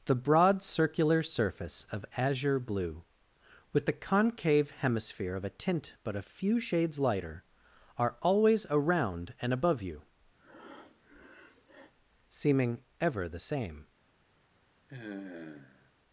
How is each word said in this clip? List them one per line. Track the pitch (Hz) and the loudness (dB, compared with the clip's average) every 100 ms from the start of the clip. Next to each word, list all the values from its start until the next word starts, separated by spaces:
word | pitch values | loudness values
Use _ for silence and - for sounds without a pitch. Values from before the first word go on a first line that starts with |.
The | - | 0
broad | 127 131 156 185 190 | 0 4 6 6 4
circular | - - 160 - 156 160 | -2 0 0 2 2 2
surface | 160 - 101 - 85 - - | 0 0 0 -2 -8 -8 -8
of | 104 - - | -10 -8 -2
azure | 131 131 143 135 | -2 0 0 -2
blue, | 120 98 87 82 - _ _ _ _ - _ | -2 -2 -2 -6 -16 _ _ _ _ -20 _
with | - | 0
the | - | 0
concave | - - 196 226 233 165 147 143 | -6 0 2 2 0 4 4 2
hemisphere | - 135 113 - - 95 | -2 0 0 -2 -6 -4
of | 95 | -4
a | 98 | -6
tint | - - 170 - - | -4 -2 -2 -4 -8
but | - | -6
a | 101 | -6
few | - - 190 233 | -8 -4 0 0
shades | 233 170 165 143 | 0 0 0 0
lighter, | 135 98 85 82 _ _ _ _ _ - | 0 0 -4 -12 _ _ _ _ _ -2
are | 120 - | -2 0
always | 175 202 220 220 - | 2 4 4 4 2
around | 147 143 175 113 87 87 - | 0 2 2 0 -2 -8 -6
and | 123 | -2
above | 127 175 139 | 2 2 0
you, | 92 73 _ _ _ _ _ - - - - _ _ - - - - _ _ - - _ _ _ _ | -4 -8 _ _ _ _ _ -20 -20 -20 -20 _ _ -20 -20 -20 -20 _ _ -20 -20 _ _ _ _
seeming | - 151 135 123 120 _ _ | -2 2 2 2 -4 _ _
ever | 170 117 85 | -4 -2 -6
the | 85 | -6
same. | - 147 98 73 71 _ _ _ _ _ _ _ _ _ _ 127 110 98 95 85 80 73 67 _ _ _ _ | -6 -6 -6 -10 -20 _ _ _ _ _ _ _ _ _ _ -14 -10 -10 -10 -14 -14 -16 -20 _ _ _ _